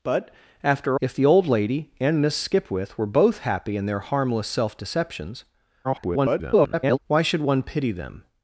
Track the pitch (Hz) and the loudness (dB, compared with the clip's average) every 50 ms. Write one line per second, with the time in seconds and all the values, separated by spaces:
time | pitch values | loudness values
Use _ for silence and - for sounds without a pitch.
0 | _ 131 127 180 - - - - _ _ _ _ - 143 139 139 - 139 131 139 | _ -2 -2 -2 -4 -6 -20 -20 _ _ _ _ 0 0 0 2 2 0 0 0
1 | 127 131 - - 135 139 170 190 190 156 123 107 104 104 127 151 156 _ _ _ | 0 -2 0 2 4 6 6 6 6 4 2 2 2 0 -2 -4 -6 _ _ _
2 | 127 143 165 151 143 151 - - - - - 196 - - 101 92 95 - - - | -2 0 2 2 2 0 0 -4 -4 0 -2 -2 0 -2 -4 -4 -4 -6 -4 -6
3 | 110 104 104 143 190 240 214 - - 120 101 90 - 110 101 104 98 101 104 101 | -6 0 4 4 4 4 2 0 -4 -4 -4 -2 -4 -4 -4 -4 -2 -2 -4 -4
4 | 101 - 139 139 135 127 117 110 104 - - 127 117 107 - - 101 - - 165 | -4 -2 -2 -2 0 0 -2 -2 -4 -4 -2 -2 -2 -2 -4 -10 -12 -6 -4 -4
5 | 165 - - - 76 85 120 - - _ _ _ _ _ _ _ _ 131 135 - | -4 -4 -8 -12 -10 -12 -12 -14 -18 _ _ _ _ _ _ _ _ -4 -4 -2
6 | - 95 87 139 135 135 143 - 82 65 - 202 147 - - 165 - 139 - - | -2 -2 0 2 2 2 0 -2 -2 2 4 4 4 4 0 -2 0 0 0 0
7 | _ _ 151 156 160 - - 160 147 139 139 135 131 - - 151 139 120 98 87 | _ _ 0 2 2 0 -2 0 0 0 0 0 -2 -2 -4 -2 -2 -2 -4 -4
8 | 71 64 - - - _ _ _ | -10 -12 -14 -18 -20 _ _ _